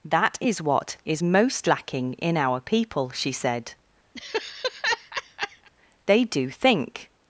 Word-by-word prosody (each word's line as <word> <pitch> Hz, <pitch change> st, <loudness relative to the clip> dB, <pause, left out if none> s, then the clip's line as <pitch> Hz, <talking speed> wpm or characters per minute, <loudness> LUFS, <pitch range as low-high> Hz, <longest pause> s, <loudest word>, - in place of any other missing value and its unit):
"That -, -, +2 dB
is 220 Hz, -9 st, 0 dB
what 145 Hz, -4 st, 0 dB
is 155 Hz, +2 st, -2 dB
most 190 Hz, +7 st, +3 dB
lacking 130 Hz, -5 st, 0 dB
in 170 Hz, +4 st, -1 dB
our 130 Hz, -3 st, +1 dB
people," 220 Hz, -, -1 dB
she 125 Hz, +3 st, -2 dB
said, 120 Hz, -2 st, -3 dB, 2.3 s
"they 210 Hz, +5 st, +6 dB
do 140 Hz, -, -2 dB
think." 260 Hz, -, +2 dB
155 Hz, 115 wpm, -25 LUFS, 130-200 Hz, 2.3 s, they